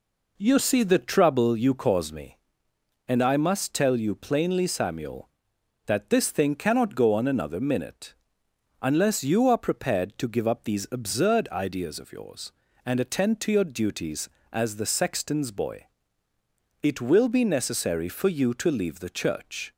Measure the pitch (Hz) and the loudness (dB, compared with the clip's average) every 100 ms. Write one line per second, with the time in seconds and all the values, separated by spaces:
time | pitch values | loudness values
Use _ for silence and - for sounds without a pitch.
0 | _ _ _ _ 208 269 - 254 202 185 | _ _ _ _ 4 4 4 2 4 2
1 | - - 170 131 117 113 131 131 127 92 | 4 6 6 6 2 4 2 2 2 0
2 | 78 78 65 _ _ _ _ _ _ _ | -2 -10 -14 _ _ _ _ _ _ _
3 | - 123 127 143 160 196 - - 139 123 | -2 2 2 2 0 -2 -4 0 2 2
4 | 107 95 - 143 175 185 180 - 101 80 | -2 -4 -2 -2 0 -2 -2 -2 -4 -4
5 | 73 65 - _ _ _ _ _ - 104 | -10 -12 -18 _ _ _ _ _ -2 -2
6 | _ 247 - - 143 143 208 247 220 127 | _ 2 2 0 0 0 0 2 0 2
7 | 117 104 131 127 76 85 139 120 64 - | 4 4 0 -2 -2 -4 -2 -2 -4 -12
8 | - _ _ _ _ _ _ _ 127 151 | -20 _ _ _ _ _ _ _ -2 2
9 | 208 208 131 196 254 226 - 156 - 98 | 0 0 0 2 4 2 0 -2 0 0
10 | 92 - 123 113 110 120 - 104 98 127 | -2 -4 -4 0 -2 -2 -2 -4 -4 -8
11 | 101 113 190 226 175 87 95 90 82 71 | -6 -2 0 0 -2 -6 -4 -4 -8 -10
12 | - - 50 - - _ _ _ - 127 | -14 -16 -16 -16 -18 _ _ _ -4 -2
13 | 123 - 202 226 - 208 180 117 107 - | -2 0 0 0 0 0 0 -2 -2 -2
14 | 80 73 - _ _ 110 117 104 104 - | -8 -8 -12 _ _ -4 -4 -2 -4 0
15 | 180 - - 151 131 98 73 52 _ _ | -2 -2 -4 -4 -4 -4 -6 -8 _ _
16 | _ _ _ _ _ _ _ _ 147 - | _ _ _ _ _ _ _ _ -4 -2
17 | 120 190 247 254 226 143 - 117 98 85 | 4 4 4 2 2 0 -2 -4 -2 -2
18 | 87 - 196 151 123 120 180 131 85 - | -4 -2 -2 2 0 2 0 0 -4 -6
19 | 90 - 143 - - - - | -10 -4 -4 -4 -10 -12 -12